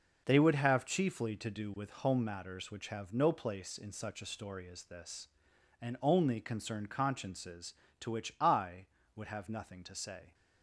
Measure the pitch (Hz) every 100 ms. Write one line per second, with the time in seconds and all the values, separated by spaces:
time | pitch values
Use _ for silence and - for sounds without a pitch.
0 | _ _ - 139 160 147 139 131 - -
1 | 190 - 113 104 113 104 104 98 104 -
2 | 135 131 110 98 92 92 - 101 - 104
3 | 98 117 151 160 117 98 90 - 104 -
4 | 107 - 104 - 101 98 90 90 - 87
5 | 82 - - _ _ _ _ _ 117 123
6 | 165 185 151 113 - 110 - 107 104 -
7 | 135 131 98 90 92 85 - _ _ _
8 | - 113 - - 160 127 90 90 95 _
9 | _ - 104 107 101 110 - 92 87 95
10 | - 92 87 _ _ _